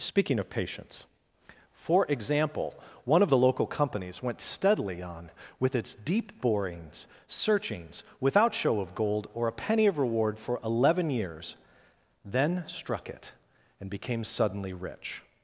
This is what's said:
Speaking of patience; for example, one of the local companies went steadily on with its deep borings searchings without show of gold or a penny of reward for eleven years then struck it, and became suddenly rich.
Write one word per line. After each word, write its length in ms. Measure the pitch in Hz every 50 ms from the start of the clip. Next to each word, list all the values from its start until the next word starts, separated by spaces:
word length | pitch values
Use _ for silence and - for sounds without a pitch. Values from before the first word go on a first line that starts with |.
Speaking 380 | - - - 202 190 - 135 107
of 100 | 95 -
patience; 560 | - 113 92 85 - - - - - - - _ _ _ _ _ _ _ _ - - - - _
for 360 | _ - - - 165 190 190
example, 680 | - 147 120 104 113 147 147 156 147 147 110 80 73 - - - - - - _
one 160 | 120 143 180
of 80 | 202
the 80 | 156 135
local 300 | 123 123 131 127 - 117
companies 560 | - - - 147 135 - 101 92 90 90 -
went 180 | 123 123 113 -
steadily 640 | - - - - - 196 214 170 113 98 90 87
on 280 | 90 90 85 85 85 82 - - - - - _
with 160 | 127 131 -
its 180 | 120 104 - -
deep 460 | - 104 139 185 226 - - - -
borings 680 | - 123 107 101 98 90 87 85 82 76 - - - - - - _
searchings 760 | - - - - 214 214 196 - - 113 87 85 80 - - - - - _
without 340 | 127 135 - 202 220 226 -
show 260 | - - 143 117 104
of 140 | 98 90 92
gold 340 | - 110 104 104 107 101 - -
or 120 | 117 117
a 40 | 117
penny 340 | - - - - 220 220 220
of 120 | 208 175
reward 400 | 151 135 120 113 113 110 107 107
for 200 | 110 - - 120 - -
eleven 460 | 113 113 117 127 151 175 180 170 156
years 460 | 135 120 101 85 80 80 - - - - _ _ _ _ _ _ _ _ _ _ _ _ _
then 400 | 101 101 127 143 160 180 180 170
struck 440 | - - - - - 117 - - -
it, 220 | - - - - - _ _ _ _ _ _ _ _ _
and 100 | 98 95
became 340 | 101 98 - - 120 113 110
suddenly 480 | - - - 113 104 95 101 98 95 92
rich. 480 | 90 90 82 - - - - - - - _ _ _